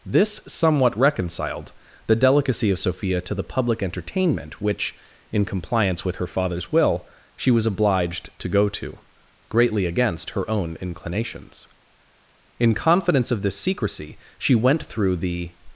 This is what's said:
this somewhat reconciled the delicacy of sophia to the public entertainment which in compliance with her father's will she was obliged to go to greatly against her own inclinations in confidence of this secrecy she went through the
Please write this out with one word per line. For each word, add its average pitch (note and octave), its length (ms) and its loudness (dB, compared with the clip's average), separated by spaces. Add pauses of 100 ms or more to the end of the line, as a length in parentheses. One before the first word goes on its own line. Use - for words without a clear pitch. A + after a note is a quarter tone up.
this D3 420 0
somewhat C#3 500 2
reconciled E2+ 760 0 (340)
the A2 80 6
delicacy B2+ 560 2
of F2+ 80 0
sophia F#2 420 0
to - 140 -6
the F#2 80 -4
public A#2 400 -2
entertainment F#2 760 -2
which - 380 -2 (340)
in G#2 140 2
compliance F#2+ 580 -2
with F2 140 -2
her F2+ 100 -2
father's F2+ 440 -4
will A#2+ 360 2 (280)
she - 160 0
was A2+ 140 4
obliged F#2+ 760 0
to F#2+ 100 -6
go G2+ 200 4
to - 300 -8 (500)
greatly A2 360 2
against F2+ 460 -2
her G2 180 -4
own F2 320 -2
inclinations F2 840 -8 (920)
in A#2 140 4
confidence E3 580 2
of G#2+ 100 0
this G2 180 0
secrecy G2+ 580 -2 (220)
she - 160 4
went B2+ 280 2
through F#2+ 340 0
the F2 380 -4 (200)